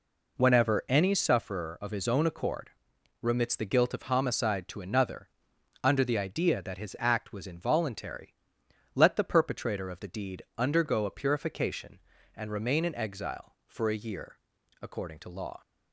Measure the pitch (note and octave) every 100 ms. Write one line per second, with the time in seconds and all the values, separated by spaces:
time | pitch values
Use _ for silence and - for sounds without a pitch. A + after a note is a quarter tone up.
0 | _ _ _ - B2+ B2 A2+ G#2+ - C#3
1 | F#3 G3 - A#2+ - F#2+ D#2+ E2+ G2+ G#2
2 | G#2 B2+ D#3+ - G2 C2+ - _ _ _
3 | _ _ A#2 A#2+ A#2+ - G#2 B2+ B2 A#2+
4 | - C3 C3+ - A2+ G2+ F#2 G#2+ F#2 B2+
5 | A2+ - - _ _ _ _ _ C3+ C3+
6 | A#2+ A2 G2 D3+ F3 A2 F#2 F2+ G#2 -
7 | A#2+ A#2 - G2+ F#2 E2+ A#2+ D#3 D#3 A2
8 | F2+ A#1+ - _ _ _ _ _ _ B2+
9 | E3 - F#3+ E3+ - - A#2 G2+ F#2 F2+
10 | G2 G#2+ G2 F#2 - - C3 D#3+ D3+ A2+
11 | G2+ - C#3 C#3+ E3 - A2 - F2 F#2+
12 | _ _ _ - G#2+ G#2+ A2+ D3 E3+ A#2+
13 | A2 F#2+ F2 C2 - _ _ - A2+ G#2+
14 | A2 F2+ - - _ _ _ _ G#2 -
15 | F2 D#2 F2+ F2+ E2+ - _ _ _